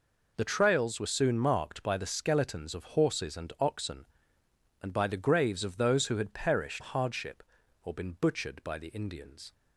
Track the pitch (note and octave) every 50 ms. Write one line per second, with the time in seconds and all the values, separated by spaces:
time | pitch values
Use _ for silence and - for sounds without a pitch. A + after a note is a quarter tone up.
0 | _ _ _ _ _ _ _ - A2 - - - G3+ G#3 F#3+ D3 A#2 A#2 A2+ -
1 | G#2+ - - - C#3 B2+ A#2+ A2+ A#2+ C#3+ C3 F#2 D#2 - - - _ G#2+ G2 F#2
2 | G2 - - - - - D3+ D3 B2+ - - E2 D#2 D#2+ - F2 - - - D#3
3 | D#3 C#3 - - F#2 D2+ - - E2+ E2 - - C#3 D3 - - - - C#2+ C2+
4 | - _ _ _ _ _ _ _ _ _ _ _ _ _ _ _ - G2 F2+ G#2
5 | G2+ G2+ G#2 F#2+ F#2 C3+ D#3 E3+ D3 A2+ G2 F2 G2+ G2 F2+ F#2+ A#2+ A#2+ B2+ C#3
6 | - - A#2+ G#2+ G#2+ G2 _ - - E3+ D3+ G#2 D2 C#2 - - - - - C3+
7 | B2+ B2+ A2+ - - D2 - _ - _ _ _ _ _ _ _ _ F2+ D#2+ -
8 | F2+ F#2 F2 _ - E3 D#3 - - C#2+ C2+ - _ F2 D#2 D#2+ D#2+ D#2+ - G#2
9 | G#2+ G2+ E2 D2 C#2 C2+ C2 - - - _ _ _ _ _